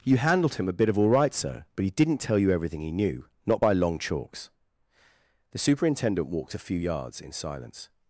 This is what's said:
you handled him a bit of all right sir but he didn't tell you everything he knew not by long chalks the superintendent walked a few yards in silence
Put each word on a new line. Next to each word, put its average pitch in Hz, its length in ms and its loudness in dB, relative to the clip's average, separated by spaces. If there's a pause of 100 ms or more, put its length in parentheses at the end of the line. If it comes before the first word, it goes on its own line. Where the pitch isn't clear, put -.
you 131 140 4
handled 160 380 2
him 92 120 -2
a 90 60 -2
bit 107 160 2
of 101 80 0
all 104 120 6
right 135 240 4
sir - 320 -8 (100)
but 98 100 0
he 95 60 -2
didn't 156 260 2
tell 110 220 0
you 98 120 4
everything 82 300 -2
he 80 100 -6
knew 82 360 -2 (180)
not 110 160 2
by 107 140 4
long 85 260 0
chalks - 520 -8 (1000)
the - 80 -10
superintendent 131 720 0
walked 80 260 -6
a - 40 -8
few 90 200 -4
yards 80 440 -6
in - 120 -16
silence 71 580 -12 (200)